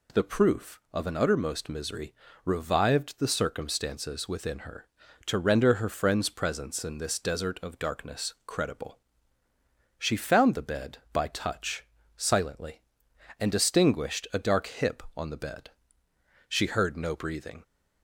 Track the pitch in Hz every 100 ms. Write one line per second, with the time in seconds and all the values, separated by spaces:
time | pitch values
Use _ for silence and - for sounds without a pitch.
0 | _ 107 - - 202 90 - - _ 87
1 | 85 80 143 190 82 73 - 76 73 78
2 | 76 _ - - - 87 78 87 107 139
3 | 139 - 127 - 85 - 76 - 76 69
4 | - 69 - 87 80 71 - - _ _
5 | - - - 101 87 110 127 104 107 -
6 | 98 104 107 - 85 76 69 - 85 76
7 | 78 - - 85 92 90 87 80 80 69
8 | - - - - - - 73 - - -
9 | _ _ _ _ _ _ _ _ _ _
10 | - 107 - 190 262 - 71 71 65 -
11 | _ 82 76 - - - - - _ _
12 | _ _ - 101 80 69 78 - _ _
13 | _ _ - - 104 98 - 175 175 90
14 | 69 - - 98 104 98 - - 120 -
15 | - - 80 - 73 - - _ _ _
16 | _ _ _ _ _ - 101 110 90 76
17 | 82 76 80 78 - - _ _ _ _